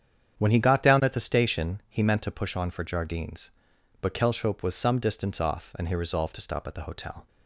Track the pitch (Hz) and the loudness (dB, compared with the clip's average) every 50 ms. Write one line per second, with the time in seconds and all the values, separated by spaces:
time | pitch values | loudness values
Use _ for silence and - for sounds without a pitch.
0 | _ _ _ _ _ _ _ - 107 104 113 117 110 127 135 135 - 139 135 139 | _ _ _ _ _ _ _ 0 2 4 4 6 6 4 4 6 6 6 6 6
1 | 135 131 - 120 - - - 120 120 110 - - 80 82 92 104 _ _ - - | 4 2 0 -2 -2 2 2 2 2 2 0 -2 -2 -4 -4 -8 _ _ -2 0
2 | 107 110 107 104 - 101 - - 107 92 - 92 90 87 - - 85 - - 87 | 2 2 2 2 -2 -6 -6 -4 -6 -4 -2 -4 -4 -4 -4 -6 -8 -4 -4 -4
3 | 85 78 82 82 82 - 82 - - - _ _ _ _ _ _ _ _ _ _ | -4 -4 -6 -6 -6 -8 -8 -10 -12 -12 _ _ _ _ _ _ _ _ _ _
4 | - 95 - - 120 120 117 - - 110 98 - - 92 - - - 123 123 127 | -4 -4 0 2 0 0 0 0 -2 -2 -2 -2 -4 -4 -2 0 0 2 0 2
5 | 113 110 - - - 98 - - 82 78 76 80 - - - - 90 85 90 85 | 0 -2 -2 0 -4 -4 -2 0 -2 -2 -2 -4 -10 -14 -8 -6 -4 -2 -2 -2
6 | 85 - - 82 80 80 - - - - 76 73 - - - - - - 82 - | -2 -2 0 -2 -2 -2 -4 -8 -8 -6 -6 -8 -8 -8 -10 -10 -10 -8 -8 -8
7 | - - - - - _ _ _ _ | -8 -10 -12 -14 -18 _ _ _ _